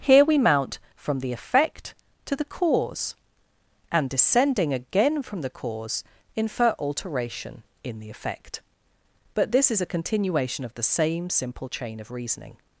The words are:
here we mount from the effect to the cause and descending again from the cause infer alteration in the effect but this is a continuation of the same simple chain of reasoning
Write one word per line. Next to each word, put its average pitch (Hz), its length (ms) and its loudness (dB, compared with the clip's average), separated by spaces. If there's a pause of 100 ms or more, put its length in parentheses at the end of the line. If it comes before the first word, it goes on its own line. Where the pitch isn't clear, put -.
here 277 240 8
we 302 140 4
mount 151 400 2 (160)
from 135 260 -2
the 123 120 -4
effect - 600 0 (320)
to 277 100 -2
the 302 80 -4
cause - 680 0 (760)
and 143 200 0
descending 233 640 2
again 240 480 0
from 196 180 -8
the 131 80 -4
cause 110 560 -6 (320)
infer 220 420 2
alteration 123 840 -4 (200)
in 110 160 -8
the 107 120 -12
effect - 500 -10 (720)
but 208 200 0
this 269 180 4
is 208 100 0
a 180 60 -2
continuation 165 800 -2
of 110 80 -10
the 113 80 -6
same 165 480 -2
simple 123 400 -6
chain 110 280 -8
of 110 120 -12
reasoning 113 480 -8 (220)